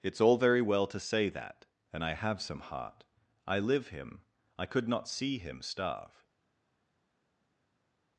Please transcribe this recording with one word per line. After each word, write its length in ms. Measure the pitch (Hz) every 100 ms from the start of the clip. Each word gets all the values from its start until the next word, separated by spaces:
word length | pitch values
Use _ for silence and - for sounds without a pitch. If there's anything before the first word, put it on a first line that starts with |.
"It's 180 | 95 -
all 160 | 113 120
very 240 | 123 123
well 260 | 110 101 98
to 120 | 101
say 300 | - 110 101
that, 360 | 82 53 - - _ _
and 100 | 82
I 100 | 80
have 280 | 78 110 104
some 180 | - 71
heart. 460 | - 67 55 _ - _ _ _
I 140 | - 98
live 300 | 107 143 117
him. 320 | 76 62 - _ _ _ -
I 80 |
could 220 | 92 127 117
not 200 | 120 -
see 300 | - 135 131
him 240 | 82 64
starve. 640 | - - 92 53 50 _ _ _ _ _ _ _ _ _ _ _ _ _ _ _ _ _ _ _ _